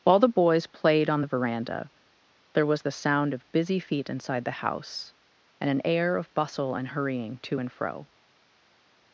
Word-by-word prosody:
While 180 +2 +8
the 255 - +8
boys 170 -7 +4
played 155 -1 +4
on 150 -1 +2
the 145 - -1
veranda, 120 -3 -3 0.6
there 155 0 +4
was 150 0 +1
the 145 - -1
sound 145 0 +1
of 130 +1 -10
busy 170 +4 +1
feet 150 -5 -4
inside 125 -2 -4
the - - -2
house, - - -5 0.5
and 140 - 0
an 135 - +1
air 170 +1 +2
of 165 - -5
bustle 145 -3 -1
and 130 - -4
hurrying 130 -3 -4
to 140 +1 -4
and 125 -1 -5
fro. - - -6
145 Hz, 175 wpm, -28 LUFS, 130-165 Hz, 0.6 s, While